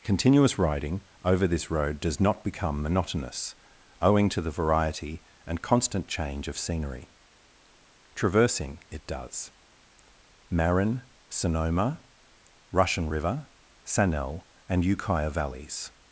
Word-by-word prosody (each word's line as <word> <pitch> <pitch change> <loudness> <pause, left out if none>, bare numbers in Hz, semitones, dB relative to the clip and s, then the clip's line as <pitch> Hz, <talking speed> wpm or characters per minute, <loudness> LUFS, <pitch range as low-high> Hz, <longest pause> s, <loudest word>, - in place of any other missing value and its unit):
Continuous 130 +6 +6
riding 80 0 0 0.2
over 95 +1 +4
this 85 -1 -1
road 75 -2 -1
does 80 -2 -2
not - - +3
become 75 0 -3
monotonous, 85 -4 -2 0.5
owing 105 -1 +6
to - - -2
the 80 - -3
variety 80 0 0 0.2
and 85 0 -5
constant 120 -7 +2
change 70 -3 -4
of - - -7
scenery, 75 -6 -5 1.0
traversing, 110 - +3
it - - -13
does, 65 -2 -7 1.0
Marin, 95 +9 +2 0.3
Sonoma, 85 - 0 0.7
Russian 80 -2 +2
River, 105 - -3 0.3
Sanel 80 -3 0 0.3
and 90 -1 +2
Ukiah 85 -5 0
Valleys. 70 -5 -5
85 Hz, 110 wpm, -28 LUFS, 75-95 Hz, 1.0 s, Continuous